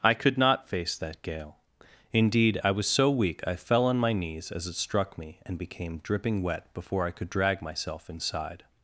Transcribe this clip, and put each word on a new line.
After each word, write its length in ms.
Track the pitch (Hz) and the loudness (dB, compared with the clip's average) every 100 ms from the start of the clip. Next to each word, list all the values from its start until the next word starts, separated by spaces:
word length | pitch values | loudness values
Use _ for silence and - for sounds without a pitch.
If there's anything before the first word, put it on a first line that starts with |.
"I 100 | 113 | 4
could 240 | 117 143 127 | 4 2 4
not 300 | 131 135 - | 4 4 -2
face 300 | 92 85 - | -6 -4 -6
that 240 | 80 80 | -8 -8
gale. 360 | - 80 76 - _ _ - _ _ | -8 -8 -10 -18 _ _ -20 _ _
Indeed, 480 | 110 110 113 113 101 | 2 4 6 4 4
I 80 | 98 | 2
was 160 | 101 101 | 2 0
so 220 | - 139 | 4 4
weak 360 | 139 92 78 - | 4 2 0 -4
I 100 | 90 | -6
fell 280 | - 117 | 2 2
on 140 | 127 127 | 4 2
my 140 | 117 | 2
knees 380 | 104 82 80 - | 0 -2 -8 -8
as 160 | - 87 | -8 -6
it 80 | |
struck 440 | 82 - 104 95 - | -8 -2 0 -2 -6
me 220 | 78 - | -14 -14
and 140 | - 87 | -10 -8
became 400 | 87 - 85 82 | -8 -8 -8 -8
dripping 440 | - 104 117 104 | -4 -2 0 -2
wet 300 | 90 80 _ | -2 -4 _
before 320 | - - 95 85 | -14 -4 -2 -2
I 60 | |
could 180 | - 87 | -4 -4
drag 320 | 95 95 92 | 0 2 0
myself 480 | 80 78 - 78 - | -6 -8 -8 -10 -12
inside. 540 | 80 - 80 78 85 _ _ | -8 -6 -6 -8 -12 _ _